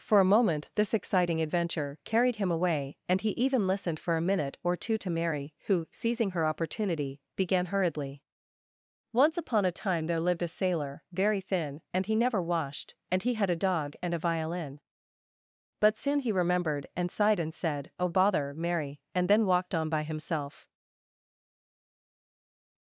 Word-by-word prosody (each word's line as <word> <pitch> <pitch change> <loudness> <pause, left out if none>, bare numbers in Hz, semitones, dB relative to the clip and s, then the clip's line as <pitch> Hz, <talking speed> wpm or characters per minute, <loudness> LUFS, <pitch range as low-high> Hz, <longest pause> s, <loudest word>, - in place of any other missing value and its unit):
For 210 - +5
a 190 +1 +6
moment 170 -10 +2
this 210 0 +2
exciting 180 -5 +1
adventure 160 -3 -1
carried 240 +1 +2
him 190 -4 0
away, 160 -5 0
and 185 +1 +3
he 220 - 0
even 250 -3 +1
listened 185 -4 -1
for 170 -1 0
a 165 +3 0
minute 150 -8 0
or 175 0 +1
two 225 +3 0
to 195 -4 -4
Mary, 160 -3 -2
who, 175 -5 +1
seizing 230 -3 0
her 165 -3 0
opportunity, 155 -3 -2
began 185 -1 +1
hurriedly: 155 -7 -2 0.9
"Once 295 +8 +4
upon 225 - +1
a 180 -1 0
time 170 -6 -1
there 165 -1 0
lived 180 0 +1
a 175 - 0
sailor, 160 -5 -2
very 195 +2 +1
thin, 165 -6 -3
and 185 +1 0
he 220 - +1
never 230 -3 +2
washed, 165 -5 -3 0.2
and 185 0 +1
he 245 0 +1
had 200 -4 +1
a 170 +1 -1
dog 160 -6 0
and 175 -1 -1
a - - -1
violin" 160 -3 -2 1.0
But 215 +1 +5
soon 285 0 +1
he 250 -5 -1
remembered, 175 -6 0
and 180 0 -1
sighed 210 -2 +3
and 160 -1 -3
said: 145 -5 -3
"Oh, 180 0 +1
bother, 175 -6 +2
Mary!" 160 -3 -3
and 180 0 +1
then 210 +1 +5
walked 180 0 +2
on 160 -2 0
by 155 -1 0
himself. 155 -1 -4
175 Hz, 170 wpm, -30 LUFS, 160-200 Hz, 1.0 s, a